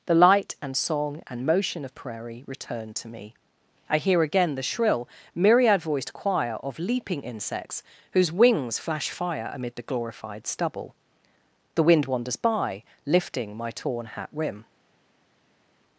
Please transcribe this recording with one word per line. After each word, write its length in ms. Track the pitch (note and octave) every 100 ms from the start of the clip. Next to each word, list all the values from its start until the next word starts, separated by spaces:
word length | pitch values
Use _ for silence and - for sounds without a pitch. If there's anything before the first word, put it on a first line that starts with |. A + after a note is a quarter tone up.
| -
The 80 |
light 400 | E3 F3+ G3+ - -
and 140 | C#3
song 460 | C3 - D3+ D3 D3 -
and 180 | A#2+
motion 400 | C3+ F3+ - E3
of 100 | C#3
prairie 480 | - C3 A2+ A#2 A#2 C#3
return 460 | C3 - A#2+ A2
to 140 | G#2+ A2+
me. 260 | A2+ G#2+ _ _ _ _ _ _
I 60 | D#3
hear 240 | D#3+ F3+
again 320 | D3+ G3 F3
the 80 | C3+
shrill, 460 | - - A3+ B2 A#2+ - -
myriad 460 | E3+ F#3+ A#3+ A#3+ G3
voiced 320 | D#3+ C#3+ -
choir 420 | - G3+ F3+ A#2+ A2+
of 160 | C#3 B2+
leaping 420 | F#3 B3 - D#3
insects 600 | B2+ A2 - G#2+ - - _ - _
whose 200 | F#3 E3+
wings 480 | E3+ B3 F#3+ B2 -
flash 320 | - D3+ -
fire 400 | - F3+ C#3+ A2
amid 220 | C3+ B2
the 80 | -
glorified 640 | - B2+ A#2 - G#2+ G#2+ -
stubble. 480 | - E3+ G2 G2+ _ _ _ _ _ _ _ _
The 80 | -
wind 220 | D#3 E3
wanders 320 | C3+ B2+ B2 -
by, 460 | A#3 G#3+ A#2+ G2+ _ _
lifting 520 | - F3 - C#3 G#2 G#2+
my 140 | A#2
torn 340 | - D3+ A#2+ A2+
hat 220 | - F#2+
rim. 320 | D3 D#3 G#2 A2 _ _ _ _ _ _ _ _ _ _ _ _